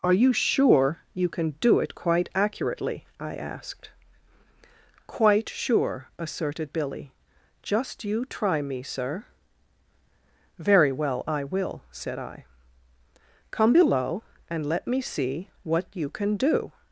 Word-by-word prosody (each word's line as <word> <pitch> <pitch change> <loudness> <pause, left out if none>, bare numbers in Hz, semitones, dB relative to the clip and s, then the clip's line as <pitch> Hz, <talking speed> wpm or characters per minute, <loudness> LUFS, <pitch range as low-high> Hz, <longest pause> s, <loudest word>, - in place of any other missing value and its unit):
"Are 180 0 +4
you 250 +7 +6
sure 165 - +4
you 180 -1 0
can 160 0 -2
do 240 - +6
it - - -3
quite 170 0 +1
accurately?" 210 - -1
I - - -6
asked. - - -9 1.1
"Quite 215 -1 +3
sure!" 175 - 0
asserted 155 -2 -5
Billy. 140 -3 -4 0.5
"Just 230 +5 -2
you 215 +4 -1
try 190 - -1
me, 135 -3 -5
sir." 140 - -5 1.3
"Very 185 -9 +6
well, 135 -2 -2
I 150 -2 -1
will," 185 +6 -4
said - - -6
I. - - -10 1.1
"Come 220 +2 +4
below, 225 - +4 0.3
and 160 -3 -3
let 165 +3 -1
me 260 +2 0
see 150 - -4
what 165 +3 0
you 155 -7 -3
can 205 +4 -1
do." 270 +9 +1
175 Hz, 130 wpm, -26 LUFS, 150-210 Hz, 1.3 s, you